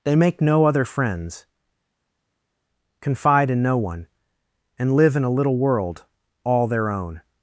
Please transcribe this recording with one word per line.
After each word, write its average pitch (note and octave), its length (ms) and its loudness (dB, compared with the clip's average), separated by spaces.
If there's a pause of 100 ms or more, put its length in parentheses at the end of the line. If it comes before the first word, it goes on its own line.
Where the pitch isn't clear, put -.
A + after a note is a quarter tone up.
They D3 120 0
make E3+ 260 2
no D#3 240 2
other D3 180 0
friends, F2+ 600 -6 (1500)
confide C#3+ 520 0
in B2 100 0
no B2+ 160 0
one, E2+ 300 -6 (720)
and C3 160 0
live D3+ 200 4
in C#3+ 80 0
a B2 60 -2
little C3 280 0
world A2+ 480 -2 (380)
all B2 240 0
their A2 220 -2
own. F2 320 -8 (220)